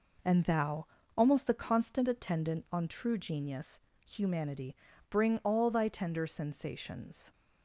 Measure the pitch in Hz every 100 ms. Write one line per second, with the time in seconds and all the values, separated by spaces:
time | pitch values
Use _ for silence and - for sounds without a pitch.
0 | _ - 185 180 170 160 147 151 - _
1 | _ - 240 277 - 240 - 226 - -
2 | 254 240 - 165 160 160 - 175 165 -
3 | 233 226 - 151 143 135 - - _ _
4 | - - 196 175 147 139 131 - - -
5 | _ 202 220 226 208 220 233 226 220 -
6 | 170 165 160 - 147 143 156 135 - -
7 | - - - _ _ _